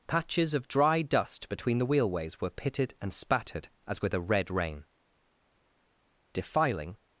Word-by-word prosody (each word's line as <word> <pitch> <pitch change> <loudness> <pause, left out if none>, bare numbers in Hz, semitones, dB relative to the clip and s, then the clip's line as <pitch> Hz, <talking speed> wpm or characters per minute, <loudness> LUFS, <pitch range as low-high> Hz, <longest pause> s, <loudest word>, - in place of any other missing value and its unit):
Patches 165 0 +1
of 135 -3 -1
dry 155 +3 +5
dust 150 - 0
between 120 -1 0
the 125 0 +1
wheelways 95 - +1
were 90 - -1
pitted 135 +3 -3
and 100 -2 -3
spattered - - -1 0.2
as - - -4
with - - -1
a 90 - +1
red 100 +1 +1
rain. 80 -6 -3 1.5
Defiling - - 0
125 Hz, 140 wpm, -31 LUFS, 90-145 Hz, 1.5 s, dry